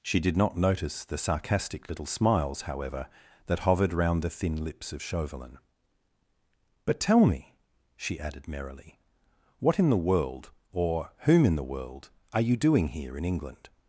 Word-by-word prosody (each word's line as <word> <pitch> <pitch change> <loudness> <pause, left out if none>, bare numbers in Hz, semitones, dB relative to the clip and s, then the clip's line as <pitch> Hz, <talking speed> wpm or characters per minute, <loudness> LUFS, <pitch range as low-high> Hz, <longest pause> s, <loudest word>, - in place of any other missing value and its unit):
She - - +1
did 90 -2 0
not 100 0 +2
notice 95 -3 0
the - - -6
sarcastic - - -2
little - - -8
smiles, 70 -1 +1
however, 65 0 -7 0.4
that - - -1
hovered 95 0 +3
round 85 -1 +2
the 85 - -2
thin 80 -1 -4
lips 80 -2 -8
of - - -8
Chauvelin. 70 -6 -6 1.3
"But - - 0
tell 220 +2 +7
me," - - -1 0.4
she - - -5
added 70 -2 -9
merrily, 70 -3 -11 0.6
"what 165 +7 +3
in 175 -5 +6
the 120 - +5
world, 85 -8 0 0.2
or 85 -3 -2
whom 160 +1 +7
in 85 - +4
the 75 - -3
world, 65 0 -10 0.2
are 110 - +3
you 120 +2 +3
doing 140 - +4
here 70 -4 -9
in 80 - -5
England?" 85 -5 -6
85 Hz, 165 wpm, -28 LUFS, 70-95 Hz, 1.3 s, tell